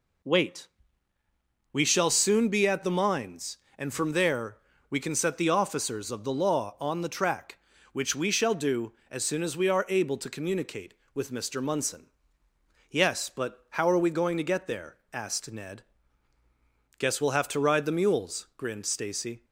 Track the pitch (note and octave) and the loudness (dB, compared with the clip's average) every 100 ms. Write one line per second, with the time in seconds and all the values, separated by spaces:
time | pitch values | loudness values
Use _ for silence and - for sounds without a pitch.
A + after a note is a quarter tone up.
0 | _ _ C3+ F3 B2 - - _ _ _ | _ _ 2 2 2 -4 -20 _ _ _
1 | _ _ _ _ _ _ _ C#3 D3+ F3+ | _ _ _ _ _ _ _ 0 4 4
2 | E3+ - F#3+ G#3+ A#3 G#3 G3 F#3+ F#3 F3+ | 4 4 4 4 4 4 4 2 0 2
3 | G3+ E3+ G2 E2+ - - _ - C#3+ C#3+ | 2 0 -4 -10 -12 -12 _ -8 -6 -2
4 | D#3 D#3 F3+ B2+ A2 - _ _ _ C#3+ | 0 2 2 2 -4 -10 _ _ _ -4
5 | D#3+ D3 E3 - E3 F3+ F#3+ C#3+ - A2 | -2 0 0 0 2 2 2 -2 -4 -6
6 | G2+ A#2 A#2 C3+ F#3+ D#3 G#2 - D3 E3+ | -6 -6 -4 0 2 2 -2 -6 -4 -4
7 | E3 - F#3 C3 - - _ _ - - | -6 -2 -2 -2 -8 -20 _ _ -10 -4
8 | C3+ C3 F#3 - A3 F#3+ C#3+ A#2+ A2+ _ | -2 -2 0 2 2 2 0 0 -2 _
9 | _ B2+ - D3+ E3+ D3 F#3 F#3 G3 F#3+ | _ -6 -4 -2 -4 0 2 2 2 0
10 | D#3 C3 C3+ - E3 F#3+ C#3+ A2 F2+ _ | 0 -2 -6 -6 -4 -2 -4 -10 -14 _
11 | _ C#3 B2+ B2 - C3 C3+ D3+ - E2 | _ -6 -4 -6 -6 -4 -2 -2 -4 -8
12 | - _ _ _ _ _ _ _ _ D3 | -20 _ _ _ _ _ _ _ _ 2
13 | F3+ A#2+ - - B2 - _ - E3+ F3+ | 2 2 -8 -4 -4 -6 _ 0 4 4
14 | E3+ D#3+ F3 E3+ D3+ F#3 F#3 G#2+ D#2 - | 4 2 0 0 0 -2 -2 -8 -8 -20
15 | _ B2+ G2+ - - A2 F#2+ G2+ _ _ | _ -10 -6 -8 -8 -12 -12 -16 _ _
16 | _ _ _ _ _ _ _ _ _ _ | _ _ _ _ _ _ _ _ _ _
17 | C3 - C#3+ C#3 C#3 D3 C#3+ D3+ D3 E3 | -2 2 2 2 0 2 4 2 2 2
18 | G3+ D3+ F#2 - - - B2 G#2+ G2+ - | 2 2 -2 -10 -12 -8 -6 -4 -6 -4
19 | G#2 G2 A#2+ A#2+ _ | -4 -6 -8 -10 _